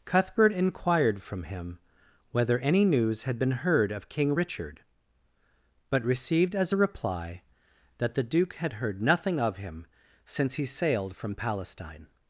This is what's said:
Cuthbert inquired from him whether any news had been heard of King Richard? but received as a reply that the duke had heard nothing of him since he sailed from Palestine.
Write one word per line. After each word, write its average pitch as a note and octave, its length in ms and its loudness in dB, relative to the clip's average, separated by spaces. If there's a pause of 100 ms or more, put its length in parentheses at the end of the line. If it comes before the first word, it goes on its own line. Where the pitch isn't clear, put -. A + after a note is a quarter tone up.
Cuthbert G#3 460 4
inquired F3 680 2
from F#2+ 220 -8
him F2 360 -8 (520)
whether A#2+ 280 2
any D#3 280 4
news A2+ 380 2
had B2 160 -2
been B2+ 240 0
heard C3+ 280 4
of G#2 180 -8
King C#3+ 260 0
Richard? F2+ 480 -4 (1080)
but C3 140 0
received E3 500 2
as F#3+ 200 0
a G3 40 2
reply F2+ 680 -2 (560)
that A#2+ 160 -2
the C3 80 0
duke E3+ 320 0
had D#3 180 -4
heard G#2 260 -4
nothing D#3+ 400 2
of G#2+ 180 0
him E2+ 280 -10 (400)
since C3+ 300 -2
he C#3+ 100 -2
sailed G#2+ 500 -2
from G#2 200 -6
Palestine. F2+ 720 -6 (220)